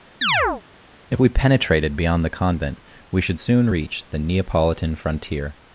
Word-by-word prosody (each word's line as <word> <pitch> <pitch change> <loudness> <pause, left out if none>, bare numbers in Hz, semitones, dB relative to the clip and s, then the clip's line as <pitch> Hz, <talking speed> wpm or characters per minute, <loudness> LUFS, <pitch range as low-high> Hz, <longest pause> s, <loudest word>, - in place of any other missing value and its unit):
If 125 - -2
we 130 -1 +6
penetrated 80 - +2
beyond 85 +1 0
the 80 - -2
convent 85 -7 -2 0.3
we 95 - +1
should 90 -2 -2
soon 120 +5 +4
reach 85 -8 -2
the 80 - -5
Neapolitan 80 -1 0
frontier. 75 -2 -6
80 Hz, 135 wpm, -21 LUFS, 80-95 Hz, 0.3 s, we